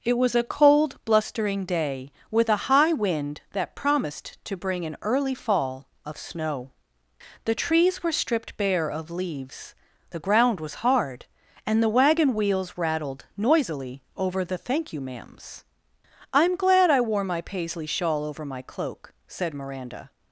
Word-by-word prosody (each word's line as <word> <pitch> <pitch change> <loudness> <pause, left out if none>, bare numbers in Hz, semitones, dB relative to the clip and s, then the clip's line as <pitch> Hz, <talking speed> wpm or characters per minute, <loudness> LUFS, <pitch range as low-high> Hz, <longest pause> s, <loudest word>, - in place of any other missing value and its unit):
It 240 +1 +2
was 250 0 +2
a 240 0 +3
cold 290 +3 +5
blustering 215 -2 +1
day 145 -7 -3 0.2
with 225 +1 +3
a 210 -2 +2
high 295 +4 +7
wind 155 - -2
that 190 -3 -3
promised 285 - -2
to 195 - -5
bring 185 -1 -3
an 155 -2 -6
early 265 +4 0
fall 135 - -1 0.2
of 150 0 -9
snow. 150 -6 -6 0.7
The 225 - +1
trees 340 +8 +2
were 335 -1 0
stripped 230 -6 -2
bare 185 -6 +1
of 160 +2 -7
leaves, 165 -7 -7 0.3
the 170 - -8
ground 220 +4 +4
was 155 +8 -7
hard, 205 - +1 0.4
and 220 +1 +2
the 220 -1 +2
wagon 285 +1 +5
wheels 195 -4 -1
rattled 160 -5 -3
noisily 165 - +1
over 190 0 -1
the 185 0 -4
thank 280 - -3
you 145 - -5
ma'ams. 130 -3 -11 0.7
"I'm 335 +6 +4
glad 370 -2 +5
I 270 -4 +5
wore 215 -4 0
my 175 -3 -3
Paisley 170 -4 -5
shawl 155 -2 -1
over 150 0 -7
my 130 -2 -7
cloak," - - -8
said 175 -3 -4
Miranda. 135 -3 -9
190 Hz, 155 wpm, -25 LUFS, 155-245 Hz, 0.7 s, high